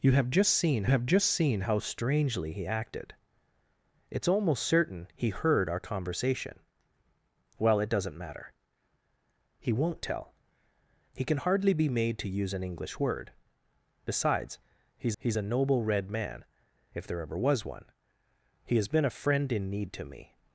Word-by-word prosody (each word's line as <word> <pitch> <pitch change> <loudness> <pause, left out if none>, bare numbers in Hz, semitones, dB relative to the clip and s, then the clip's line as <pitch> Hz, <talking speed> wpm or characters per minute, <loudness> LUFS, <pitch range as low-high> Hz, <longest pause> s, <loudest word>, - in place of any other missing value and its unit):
"You 135 -1 +6
have 130 -2 +3
just 205 +7 +6
seen 145 - +2
have 130 -3 +3
just 200 +6 +5
seen 140 - +2
how 105 +2 +1
strangely 125 - -1
he 95 -2 -6
acted. 110 0 -5 1.0
It's - - -3
almost 180 - +3
certain 95 - +2
he 120 - -1
heard 105 - +2
our 85 +1 -2
conversation. 105 +6 -3 1.0
Well, 110 -1 +4
it 105 - -1
doesn't 95 -5 -1
matter. 85 -4 -11 1.1
He - - -1
won't 160 +9 -1
tell. - - -5 0.8
He 130 - -2
can 150 +2 0
hardly 195 +6 +3
be 155 -3 +2
made 115 -3 0
to - - -4
use 100 0 -2
an 95 -1 -4
English 90 -2 -7
word. - - -2 0.7
Besides, - - 0 0.4
he's 115 -3 -2
he's 115 -3 -1
a 110 - 0
noble 125 +3 +1
red 100 -3 0
man, 110 0 -5 0.5
if - - -7
there 85 - -4
ever 80 +1 -7
was 130 0 +2
one. - - -10 0.8
He 120 - 0
has 105 -3 +2
been 155 +4 +3
a 140 - +3
friend 140 +1 0
in 100 -4 -1
need 100 -2 -5
to - - -8
me. - - -17
115 Hz, 165 wpm, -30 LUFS, 100-145 Hz, 1.1 s, You